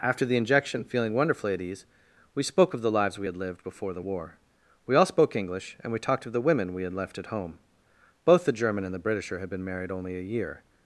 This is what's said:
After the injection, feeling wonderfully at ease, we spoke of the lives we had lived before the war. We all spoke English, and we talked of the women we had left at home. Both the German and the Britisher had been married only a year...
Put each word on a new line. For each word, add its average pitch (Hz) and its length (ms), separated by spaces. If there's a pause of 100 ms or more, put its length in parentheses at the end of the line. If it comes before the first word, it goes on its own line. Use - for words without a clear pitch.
After 127 240
the 123 120
injection, 127 460
feeling 113 300
wonderfully 127 400
at 90 80
ease, 90 240 (480)
we 143 80
spoke - 320
of 127 80
the 113 100
lives 101 280
we 98 80
had 87 100
lived 92 280
before 95 280
the 87 100
war. 90 380 (480)
We 127 100
all 180 120
spoke - 280
English, 95 480
and 117 80
we 113 80
talked 127 280
of 113 60
the 120 80
women 117 340
we 92 80
had 90 100
left 92 240
at 95 100
home. 92 300 (680)
Both 175 220
the 135 80
German 107 320
and 92 80
the 90 60
Britisher 98 400
had 92 100
been 92 160
married 92 260
only 92 240
a 90 60
year... 92 420 (220)